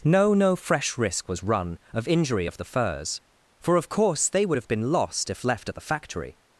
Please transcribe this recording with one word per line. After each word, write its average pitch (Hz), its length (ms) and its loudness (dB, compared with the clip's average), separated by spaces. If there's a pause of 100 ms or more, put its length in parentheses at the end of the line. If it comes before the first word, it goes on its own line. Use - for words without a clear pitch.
No 190 300 4
no 196 220 4
fresh - 420 -2
risk 107 320 -2
was 90 140 -4
run 92 340 0 (160)
of 113 140 -4
injury 131 400 2
of 82 100 -6
the 92 80 -10
furs, 82 560 -4 (400)
for 175 160 2
of 170 140 0
course 202 400 0
they 202 160 2
would 156 120 0
have 123 120 -4
been 117 240 0
lost 131 360 -2
if - 160 -8
left 123 260 -2
at 98 60 -8
the - 120 -14
factory. 87 500 -8 (240)